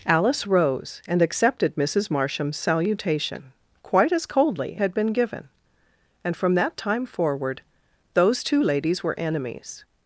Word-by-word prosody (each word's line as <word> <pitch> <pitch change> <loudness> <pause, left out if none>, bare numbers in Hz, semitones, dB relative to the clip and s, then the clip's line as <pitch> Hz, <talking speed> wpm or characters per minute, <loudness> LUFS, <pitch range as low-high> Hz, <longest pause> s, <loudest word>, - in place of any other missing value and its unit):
Alice 205 - +3
rose 165 -9 +1
and 175 0 +1
accepted 230 - +2
Missus 150 +9 0
Marsham's 145 0 -2
salutation 160 -6 -1 0.3
quite 195 - +4
as 335 -2 +1
coldly 285 +1 0
had 195 -3 0
been 220 0 0
given, 240 -2 -2 0.8
and 175 -1 -2
from 180 0 +2
that 230 - +1
time 225 +4 -2
forward 140 - -3 0.5
those 195 +8 +4
two 290 -1 +2
ladies 160 - 0
were 165 - -3
enemies. 155 -7 -6
175 Hz, 135 wpm, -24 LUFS, 155-215 Hz, 0.8 s, quite